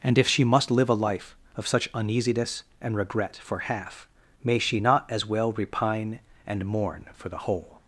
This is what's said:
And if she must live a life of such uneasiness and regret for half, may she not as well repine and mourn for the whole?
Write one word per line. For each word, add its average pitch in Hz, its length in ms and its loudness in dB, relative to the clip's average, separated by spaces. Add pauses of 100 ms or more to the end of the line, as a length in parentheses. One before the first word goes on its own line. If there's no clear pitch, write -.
And 127 140 4
if 131 100 6
she - 160 2
must 127 280 4
live 123 180 4
a 123 40 6
life 104 420 -2 (200)
of 110 120 -8
such - 260 0
uneasiness 117 680 -2 (180)
and 110 140 -4
regret 101 460 -2
for 95 180 -4
half, - 480 -8 (360)
may 120 140 2
she 110 240 0
not 123 320 4
as 107 160 -4
well 110 260 0
repine 110 680 -2 (260)
and 101 180 -2
mourn 98 500 -2
for - 140 -12
the 85 100 -8
whole? - 360 -4 (120)